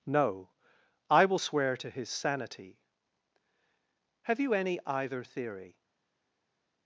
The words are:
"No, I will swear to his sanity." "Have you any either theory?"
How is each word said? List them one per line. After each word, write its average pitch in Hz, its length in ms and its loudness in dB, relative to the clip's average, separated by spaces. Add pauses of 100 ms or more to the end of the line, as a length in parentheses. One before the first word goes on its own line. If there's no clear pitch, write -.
"No, 120 440 2 (600)
I 160 160 8
will 190 140 0
swear 135 380 0
to 120 140 -12
his 123 200 -10
sanity." 117 720 -6 (1400)
"Have 233 180 -2
you 277 120 2
any 185 320 0
either 135 380 -4
theory?" 101 540 -10 (1080)